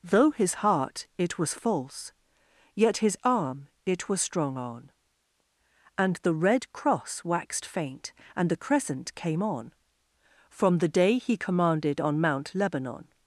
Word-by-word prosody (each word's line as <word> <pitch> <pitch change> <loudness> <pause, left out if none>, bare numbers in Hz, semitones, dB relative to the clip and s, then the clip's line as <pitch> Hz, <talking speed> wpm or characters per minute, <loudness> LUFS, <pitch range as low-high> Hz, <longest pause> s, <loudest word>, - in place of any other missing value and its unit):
Though 215 - +6
his 195 -10 +1
heart 205 -11 +1
it 175 -2 -1
was 165 -4 0
false, 155 - -4 0.6
yet 220 -1 +4
his 215 -3 +2
arm 140 - +1 0.2
it 185 +1 -2
was 195 -4 +1
strong; 145 -7 0
on 120 -1 -10 1.1
And 190 -3 +2
the 175 -2 +1
Red 195 +10 +2
cross 285 -3 -1
waxed 170 0 -2
faint, 145 -8 -7 0.2
and 180 -1 +1
the 170 - 0
Crescent 265 - -1
came 165 +1 -2
on, 215 0 -4 0.8
From 190 -4 +3
the 175 - +2
day 185 +8 +4
he 245 -1 0
commanded 165 -6 +1
on 150 +1 +1
Mount 150 -3 0
Lebanon. 150 - -3
175 Hz, 145 wpm, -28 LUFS, 150-205 Hz, 1.1 s, Though